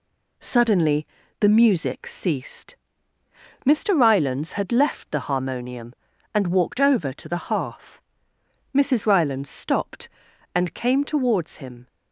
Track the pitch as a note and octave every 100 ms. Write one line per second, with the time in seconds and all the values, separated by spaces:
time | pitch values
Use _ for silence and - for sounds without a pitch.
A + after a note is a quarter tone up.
0 | _ _ _ _ - B3 A#3 F#3+ D#3 D3
1 | - _ _ _ G#3 G#3+ A#3 F3 C3 A#2+
2 | - - F#3 C#3 - - - - _ _
3 | _ _ _ _ - _ - D4+ - E4
4 | A#3 G#3 C#3 B2+ D#3 - F#3+ A#3+ D4 -
5 | - D3 - C3+ C3 B2+ B2 B2 A#2 -
6 | _ _ _ G#3 F3+ F#3 F3 - C#4 B3+
7 | C#3 C3 - F3 - G#3 C3 - - -
8 | _ _ _ _ _ _ _ C4+ C#4 A#3
9 | A3+ F#3+ D3+ C3+ C#3 - - A#3+ - -
10 | - _ _ _ _ F3+ F3+ - A#3+ C4+
11 | C#4+ D4+ B3+ G3+ D#3 - C3 B2 B2 _
12 | _